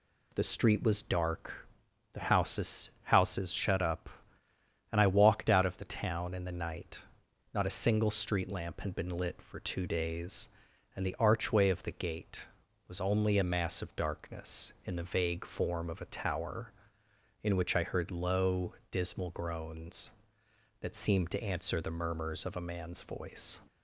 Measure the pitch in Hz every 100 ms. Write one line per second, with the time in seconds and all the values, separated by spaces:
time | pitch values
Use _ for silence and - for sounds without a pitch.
0 | _ _ _ - - - 113 107 113 104
1 | - 90 82 80 - - - - _ _
2 | _ 101 - 98 87 - 92 - - _
3 | - 104 92 - 92 - - 95 85 82
4 | - - _ _ _ _ _ _ _ 107
5 | 101 95 104 104 - 95 92 - - -
6 | 90 85 90 90 90 87 85 80 - -
7 | - - _ _ _ 104 95 - - 110
8 | 110 - - 98 92 98 85 - 98 92
9 | 87 87 90 - - 80 - - 85 85
10 | 82 82 87 - - - _ _ _ -
11 | 92 - 110 113 - 107 98 87 - -
12 | 87 82 - - - _ _ _ - 92
13 | 95 104 107 101 90 87 85 - - -
14 | 78 76 - 92 - - - - - 87
15 | 85 95 87 87 - - 85 85 82 82
16 | 90 - 85 76 85 - 113 - - _
17 | _ _ _ _ 107 95 90 90 85 90
18 | 85 87 90 92 92 90 90 - _ 95
19 | 90 - 90 85 85 82 80 80 82 -
20 | - - _ _ _ _ _ _ - -
21 | - 98 87 - 107 90 - 85 80 82
22 | 85 82 80 78 92 90 87 87 85 87
23 | - - 82 - - - - _